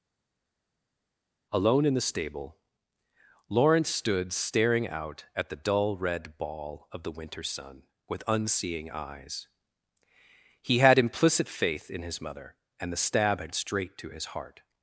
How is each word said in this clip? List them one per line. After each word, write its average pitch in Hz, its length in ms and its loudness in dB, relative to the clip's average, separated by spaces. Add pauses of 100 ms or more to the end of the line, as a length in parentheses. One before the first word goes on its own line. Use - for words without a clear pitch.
(1500)
Alone 117 360 4
in 135 80 2
the 127 60 2
stable 73 560 -6 (920)
Lawrence 156 400 6
stood 92 440 0
staring 117 540 2
out 78 380 -8 (100)
at - 140 -2
the 82 60 -6
dull 101 420 0
red 87 400 -4
ball 76 540 -8
of 87 100 -10
the 82 100 -6
winter 80 320 -10
sun 67 420 -12 (220)
with - 200 -6
unseeing 95 640 -2
eyes. 69 560 -10 (1120)
He 123 160 2
had 131 220 10
implicit 120 500 2
faith 80 400 -4
in 87 140 -8
his 85 180 -8
mother, 71 360 -12 (220)
and 90 140 -6
the 85 40 -4
stab 104 440 2
had 78 120 -10
straight - 460 -6
to - 100 -12
his - 180 -10
heart. 65 360 -12 (200)